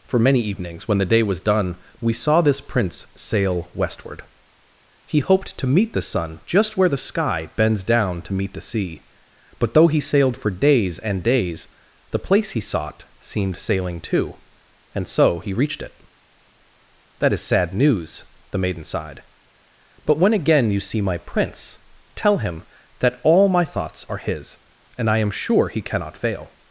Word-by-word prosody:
For 120 - 0
many 130 +2 +4
evenings 90 -6 -7
when 105 -3 +2
the 100 - +1
day 115 +4 +4
was 100 -5 -1
done, 105 -4 0 0.2
we 115 -2 0
saw 150 +8 +3
this 140 -4 +3
prince 115 -10 -2
sail 90 -4 -1
westward. - - -4 0.8
He 150 - +1
hoped 190 +6 +1
to 135 - -3
meet 195 - +3
the - - 0
sun 80 -3 -1
just 215 +4 +2
where 185 -1 +5
the 140 - -1
sky 115 - 0
bends 110 -3 +2
down 100 -5 +1
to 85 - -7
meet 95 0 -3
the - - -10
sea, 95 - -3 0.5
but - - -1
though 160 +2 +8
he 155 -1 +1
sailed 140 -3 +3
for 110 -5 -2
days 100 - +2
and 100 -5 -3
days, 90 -10 0 0.4
the - - -1
place 205 +3 +2
he 115 - -2
sought 75 -8 -2
seemed 95 -4 -3
sailing 90 -6 -1
too, - - -2 0.6
and - - -4
so 85 - +3
he 100 +2 -6
reached 140 +8 -1
it." - - -15 1.2
"That - - +3
is - - 0
sad 90 0 +3
news," 110 - +1 0.3
the - - -3
maiden 90 -3 -2
sighed. - - -4 0.8
"But 150 -1 +3
when 190 +7 +4
again 150 - +3
you 100 - 0
see 105 +2 -1
my 95 -3 -1
prince, 85 - -3 0.4
tell 205 -2 +3
him 80 -2 -6 0.3
that 125 0 +1
all 185 +5 +6
my 180 -2 +3
thoughts 145 - -5
are - - -7
his, - - -4 0.4
and 115 -3 0
I 110 +1 +3
am 105 -1 0
sure - - +1
he - - -5
cannot - - -5
fail." - - -4
110 Hz, 180 wpm, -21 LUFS, 95-145 Hz, 1.2 s, though